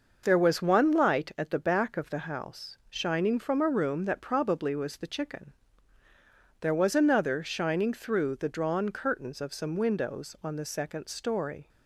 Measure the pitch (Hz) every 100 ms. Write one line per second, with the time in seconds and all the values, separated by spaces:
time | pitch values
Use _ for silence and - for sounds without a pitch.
0 | _ _ 208 180 175 160 175 190 311 311
1 | 254 135 156 - 156 151 160 180 233 -
2 | 143 147 160 139 - - - - _ -
3 | 180 165 196 233 - 269 311 247 143 147
4 | 196 - - 262 233 165 147 143 143 -
5 | 170 - 285 - 143 _ _ _ _ _
6 | _ _ _ _ _ _ 160 156 190 294
7 | 294 240 151 160 165 - 165 165 220 233
8 | - 214 143 135 156 160 160 175 208 -
9 | 269 - 127 143 143 - 156 170 226 202
10 | 131 131 143 - 160 151 151 - 147 156
11 | - - 240 220 147 151 143 _